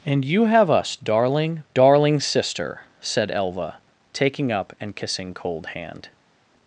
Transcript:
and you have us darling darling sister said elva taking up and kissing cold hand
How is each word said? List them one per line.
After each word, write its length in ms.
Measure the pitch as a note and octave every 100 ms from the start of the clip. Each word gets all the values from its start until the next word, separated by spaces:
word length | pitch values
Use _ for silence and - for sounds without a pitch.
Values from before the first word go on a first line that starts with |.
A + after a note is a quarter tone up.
and 220 | - C#3
you 200 | C3+ F#3+
have 260 | A3+ A3+ F#3
us 260 | A2+ - -
darling 580 | - A2 B2 D3 D#3+ E3 -
darling 480 | - C3 C#3+ D3 D3
sister 640 | - C3 - - D2 - - _
said 300 | - - G#2
elva 480 | G2+ F#2+ F2+ D#2+ - _ _ _
taking 360 | - C#3 C3+ C3+
up 240 | G#2 F#2 -
and 160 | G#2+
kissing 380 | - G#2+ - F#2
cold 340 | F2+ F2+ E2 E2
hand 340 | - E2 E2 - _ _ _ _ _